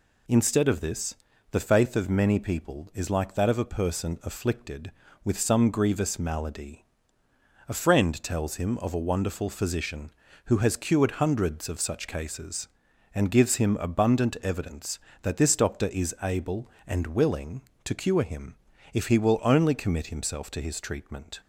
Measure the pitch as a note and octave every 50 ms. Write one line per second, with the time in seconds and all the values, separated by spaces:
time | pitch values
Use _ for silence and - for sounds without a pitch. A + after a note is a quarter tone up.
0 | _ _ _ _ _ - B2 A#2 - - - D3 D3 C#3 G#2 D2+ D#2+ D#2 F#2+ -
1 | - - - _ _ _ _ _ _ _ - G2 - - A2 G#2+ B2 A#2+ - A2+
2 | F#2+ F2+ F#2+ G2 G2+ G2+ G#2 G2 - G#2 F2+ D#2+ - - C2+ D2 D#2 - _ F#2+
3 | F2+ E2 G2+ F#2+ F#2+ F#2+ - - G2+ A2+ A#2 A#2 - - - G#2 G2 F2 E2+ -
4 | - E2+ E2+ - - - - - - A#2 A#2 - - - C#2+ D2 D#2+ F#2+ _ _
5 | _ - - _ _ G#2 F#2 - - - A2+ A2+ A#2 A2+ G#2 A2 G#2 G#2 G2 F#2
6 | G2 - - - F2 E2 D#2+ D#2 D#2 D#2 D2 - D2 C#2+ D2+ _ _ _ _ _
7 | _ _ _ _ _ _ _ _ _ _ _ _ - - A2+ - - E3+ F3+ D3
8 | G2 E2 D2+ - - - F2+ E2 D#2 D#2 - - F2+ G2+ A#2+ - - F#2 E2+ E2+
9 | E2 F2 F2+ F#2+ G2 G2 - - G#2 G2 - - G#2 F2 E2+ E2 - - - D2
10 | D2 D#2 _ _ _ _ - - _ - A#2+ G2+ A2 A2+ - - - - E3 D3+
11 | C#3 B2 - - D3+ D#3 D3 G#2+ F#2+ E2 D2+ D#2 - - E2+ - - - E2 -
12 | - - - E2 D#2+ D#2 - - D#2+ D#2+ - - - _ _ _ _ _ _ _
13 | _ _ _ G2+ G2+ F#2 G#2 A#2+ B2 A#2+ - - A2+ G2+ G2+ - - F2 E2+ -
14 | G#2+ A#2 B2+ B2 B2+ A#2 - - - F#2+ F2+ F2+ E2+ D#2+ D2 D#2 - - - -
15 | - - - _ - F#2+ F2 - D3+ D3 - - A#2 F#2 - - G#2+ F#2 - F#2
16 | F2+ E2+ - - - F#2+ F#2 F#2 F2 - F2+ A2 B2+ - _ _ _ - F#2 F2
17 | E2 - D#2+ G#2+ D#3 D#3 F#2+ C#2+ C#2 D2 - C3 _ _ _ _ _ - - -
18 | - F#3 F#3+ F3 C3 - D#2 C#2+ C#2 C2 - _ _ _ _ _ - - - A2+
19 | - - A#2+ A2 G#2+ A2 A2 - - A#2 C3 D#3 E3 D#3 C#3 - - G#2 E2 D#2+
20 | D2 - D#2 D2+ - - - D2 C#2+ - - - C#2+ D#2+ D#2 - - - D2+ D2
21 | - _ D2+ C#2+ C#2 - - - _